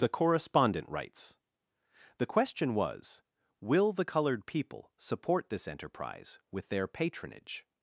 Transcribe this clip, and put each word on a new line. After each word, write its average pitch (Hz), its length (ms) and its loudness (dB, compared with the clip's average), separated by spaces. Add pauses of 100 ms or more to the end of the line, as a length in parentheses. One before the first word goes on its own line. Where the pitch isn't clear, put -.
The 120 80 4
correspondent 147 800 4
writes: - 480 -8 (800)
The 123 80 0
question 180 480 0
was, 76 480 -2 (380)
"Will 180 340 2
the 180 160 -2
coloured 139 380 0
people - 520 -6
support - 520 -2
this - 180 -6
enterprise 71 720 -10 (120)
with 92 180 -6
their 95 180 0
patronage?" - 800 -8 (160)